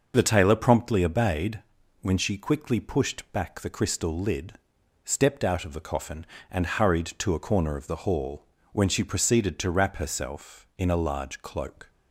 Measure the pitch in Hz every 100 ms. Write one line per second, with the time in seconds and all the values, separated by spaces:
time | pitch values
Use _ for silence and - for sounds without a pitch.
0 | _ 123 - 110 95 110 - 117 - 107
1 | 87 95 113 78 98 107 _ _ _ _
2 | 95 95 - 101 - 151 - 113 - 143
3 | - - - 104 92 - 90 - 104 -
4 | 85 80 104 71 90 - _ _ _ _
5 | - - 139 139 101 87 80 76 - 76
6 | - 76 82 - - 92 87 - 107 85
7 | 85 - - 80 - 104 78 71 - 82
8 | - 80 67 73 _ _ _ 107 98 -
9 | 101 98 - 120 98 80 92 87 95 -
10 | 78 - 67 73 - - _ - 90 87
11 | 80 71 67 - - - 67 _ - _
12 | _